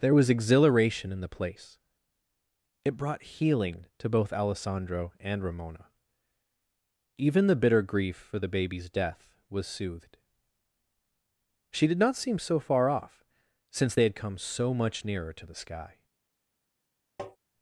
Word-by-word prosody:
There 135 +3 +5
was 140 -3 +7
exhilaration 115 -4 +5
in 95 - -8
the 90 0 -10
place. 90 -2 -8 1.1
It 140 - 0
brought 145 +1 -7
healing 95 - 0
to - - -4
both 110 -2 +1
Alessandro 95 -3 -4
and 100 -1 -4
Ramona. 85 -2 -9 1.3
Even 180 +9 +4
the 185 - +4
bitter 115 -2 +6
grief 95 -2 -2
for 105 - -8
the 95 -2 -4
baby's 90 -1 -4
death - - -5
was 100 -1 -5
soothed. 85 -3 -9 1.5
She 155 - +3
did 175 +2 0
not 230 +6 +5
seem 245 -6 -2
so 160 -1 0
far 130 -3 +3
off, 145 - -4 0.5
since 125 -6 0
they 120 - +5
had 110 -2 +2
come 100 -3 -8
so 120 +7 -2
much 115 -3 -2
nearer 90 -6 -5
to - - -17
the - - -20
sky. - - -13
105 Hz, 140 wpm, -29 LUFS, 95-135 Hz, 1.5 s, was